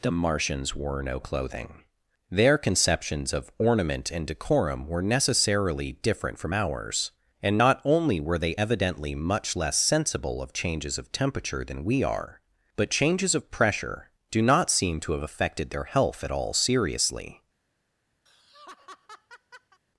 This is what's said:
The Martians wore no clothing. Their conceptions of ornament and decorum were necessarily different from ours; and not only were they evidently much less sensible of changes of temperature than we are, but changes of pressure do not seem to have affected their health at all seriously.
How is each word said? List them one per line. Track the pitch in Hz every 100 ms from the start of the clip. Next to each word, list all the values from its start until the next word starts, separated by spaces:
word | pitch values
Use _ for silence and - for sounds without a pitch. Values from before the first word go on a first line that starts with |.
The | 90
Martians | 85 85 76 - 71 67
wore | 67 71 69
no | 67 65
clothing. | - 69 65 - 58 - _ _ _ _ _
Their | 92 123 147
conceptions | - 90 - 82 - 76 67
of | 73 - _
ornament | 113 113 80 67 -
and | 85
decorum | 73 78 - 151 82 64 71
were | 85
necessarily | 98 127 - - - 101 95 71 71
different | - 113 98 - -
from | 80
ours; | 101 92 64 53 - - _ _ _
and | 98 104
not | 123 131
only | 139 165 160 87
were | 73 85
they | 82 92
evidently | 107 113 92 80 73
much | 71 82 104 - -
less | 76 -
sensible | - 156 156 - 71 62
of | 65
changes | - 92 80 71 -
of | 65
temperature | - 135 - - 67
than | 64 65
we | 85 135
are, | 78 52 50 - _ _ _ -
but | 104
changes | - 143 185 190 156
of | -
pressure | - 110 - 58 - - _ _
do | 110
not | 113 151 165
seem | - 92 78
to | -
have | 73
affected | 76 - 90 - 69
their | 71
health | 69 139 92 -
at | -
all | 69 57
seriously. | - - 127 90 58 - 58 - - _ _ _ _ _ _ _ _ _ _ _ 571 587 - - 370 _ 427 _ 480 _ 494 _ 370 _